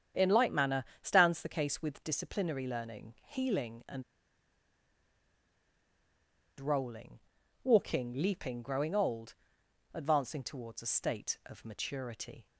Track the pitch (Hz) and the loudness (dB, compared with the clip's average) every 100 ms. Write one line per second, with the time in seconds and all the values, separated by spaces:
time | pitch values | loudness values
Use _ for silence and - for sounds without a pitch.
0 | _ - 185 214 254 156 139 135 - - | _ 2 4 6 4 2 2 0 -4 -12
1 | - 196 170 170 - - 147 - 156 - | 4 6 8 4 -4 -2 -2 0 -4 -4
2 | - 139 - - 175 135 127 120 117 107 | -4 -4 -2 -2 -2 -2 -4 -4 -6 -10
3 | 104 - - - 262 175 117 117 - 135 | -14 -18 -10 -4 0 0 -2 -10 -8 -8
4 | 123 _ _ _ _ _ _ _ _ _ | -8 _ _ _ _ _ _ _ _ _
5 | _ _ _ _ _ _ _ _ _ _ | _ _ _ _ _ _ _ _ _ _
6 | _ _ _ _ _ - 139 143 127 113 | _ _ _ _ _ -8 0 0 0 -8
7 | - 117 _ _ _ _ 262 226 - 147 | -14 -18 _ _ _ _ 6 6 6 -2
8 | 120 123 190 190 - 120 120 135 156 202 | 0 0 0 0 -4 -6 -2 -2 0 2
9 | 156 113 113 - _ _ _ _ _ - | 0 -2 -10 -20 _ _ _ _ _ -6
10 | 143 151 127 143 - 139 113 - 120 - | 2 2 2 -6 -6 -8 -10 -8 -2 0
11 | 165 113 - - - 107 117 107 - 139 | 0 -2 -4 -8 -10 -12 -10 -8 -6 -4
12 | 123 113 - 113 - | -6 -8 -10 -12 -18